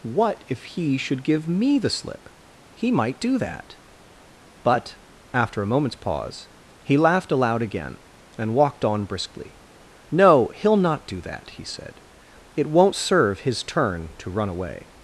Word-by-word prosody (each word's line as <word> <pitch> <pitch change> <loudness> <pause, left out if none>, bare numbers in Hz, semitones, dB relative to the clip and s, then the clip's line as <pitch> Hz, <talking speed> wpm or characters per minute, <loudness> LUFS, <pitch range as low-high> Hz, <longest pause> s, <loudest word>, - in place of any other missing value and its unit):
"What 200 - -1
if 130 -3 -7
he 150 -7 -2
should 135 -1 -3
give 155 +2 0
me 240 +12 +2
the - - -1
slip? - - -6 0.4
He 235 +2 -2
might 230 - 0
do 250 +3 0
that!" 255 - -6 0.9
But, - - +1 0.4
after - - 0
a 100 - -4
moment's 130 +2 0
pause, - - -7 0.4
he 140 - +3
laughed 165 +4 +3
aloud 125 -5 +2
again, 80 - -7 0.4
and 110 -1 -3
walked 145 +1 +2
on 105 -1 0
briskly. - - -9 0.5
"No, 180 0 +7
he'll 215 +1 +3
not 170 -7 +1
do 95 -3 -8
that," - - -12
he - - -16
said; - - -12 0.5
"it 150 - -1
won't 180 +5 +5
serve 100 - +2
his 130 -7 -2
turn 80 -2 -2
to - - -12
run 105 +2 -3
away." 90 0 -9
140 Hz, 160 wpm, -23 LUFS, 110-180 Hz, 0.9 s, No